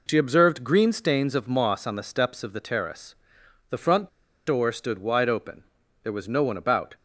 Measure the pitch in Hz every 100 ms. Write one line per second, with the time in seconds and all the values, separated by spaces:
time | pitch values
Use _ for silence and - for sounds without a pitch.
0 | - 151 135 156 170 147 123 185 226 214
1 | - 139 139 135 117 127 117 98 120 101
2 | - - 123 - 113 104 - 117 85 -
3 | - _ _ _ _ _ _ 123 - 190
4 | 202 _ _ _ - 127 117 113 123 101
5 | 104 120 123 110 - - _ _ _ _
6 | 113 104 92 131 135 95 98 113 - -